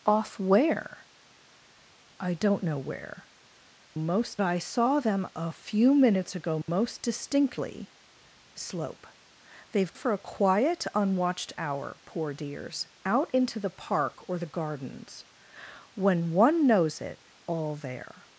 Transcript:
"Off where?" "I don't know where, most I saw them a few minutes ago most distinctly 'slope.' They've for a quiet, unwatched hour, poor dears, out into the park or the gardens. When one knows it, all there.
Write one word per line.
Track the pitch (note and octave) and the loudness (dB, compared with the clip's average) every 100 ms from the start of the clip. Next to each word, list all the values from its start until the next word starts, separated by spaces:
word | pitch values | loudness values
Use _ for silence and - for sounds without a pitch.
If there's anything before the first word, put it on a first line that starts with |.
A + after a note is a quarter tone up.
"Off | - G#3+ A3 - | 2 2 0 -4
where?" | F#3+ G3 D#4+ - - - - - _ - - - - - - - - - | 4 6 6 0 -4 -16 -20 -20 _ -20 -20 -20 -20 -20 -20 -20 -20 -8
"I | F3+ | -4
don't | E3+ G#3 G3+ | 0 2 2
know | E3+ C#3+ | 0 -4
where, | C3+ - - - - _ - - - - - D#3 | -6 -8 -10 -14 -18 _ -20 -20 -20 -20 -12 -6
most | D#3+ F#3+ A#3 - | 0 0 -2 -2
I | F#3 F3 | 0 0
saw | - - A#3+ C#4+ | -2 0 2 2
them | A#3+ G3 F#3 - | 0 -2 -4 -6
a | E3 | -6
few | - - G#3 B3 | -8 -4 4 6
minutes | C#4+ C4 F#3+ F3+ | 8 6 4 0
ago | F3+ E3+ D#3+ | -6 -2 -2
most | D#3 F3 A#3 - | 0 0 -2 -2
distinctly | - A3 - C#4+ C#4 - C3+ - G3 - - - - - - | -6 -6 -2 2 2 0 -6 -8 -14 -18 -20 -20 -20 -20 -20
'slope.' | - - F3 D3 - - - - - - - - | -14 -8 -6 -8 -10 -20 -20 -20 -20 -20 -20 -4
They've | G3+ F#3 | -2 -2
for | - B3+ | -2 -2
a | G3+ | -2
quiet, | - - G3 F#3+ C#4+ F4 - | -6 0 2 4 2 0 -2
unwatched | G#3 G3 F#3+ F3+ F3+ - - | 0 2 2 0 -2 -8 -6
hour, | D#3+ C#3 B2+ - - | -4 -4 -6 -12 -10
poor | E3+ D3+ | -4 -4
dears, | C#3+ C#3+ C#3+ - - - _ | -4 -8 -8 -8 -10 -10 _
out | F#3+ A#3 D#4+ | 0 0 2
into | B3+ B3+ G#3+ | 0 0 -2
the | F#3+ | -6
park | - - F3+ C3+ - - | -6 -2 0 0 -4 -6
or | F3+ | -6
the | |
gardens. | D#3+ F3+ D#3 C#3 C#3 - - - - - - - - - - | -4 -4 -4 -6 -8 -12 -16 -18 -20 -20 -20 -20 -18 -20 -16
When | - G3 F3 E3+ | 0 2 2 2
one | E3 B3 E4 C#4 | 4 4 6 6
knows | G#3 D#3+ - | 6 4 -2
it, | F#2 - - - - | -10 -12 -20 -14 -6
all | E3 D3+ D3+ | -4 -4 -6
there. | C#3+ B2+ - - - | -8 -10 -14 -20 -20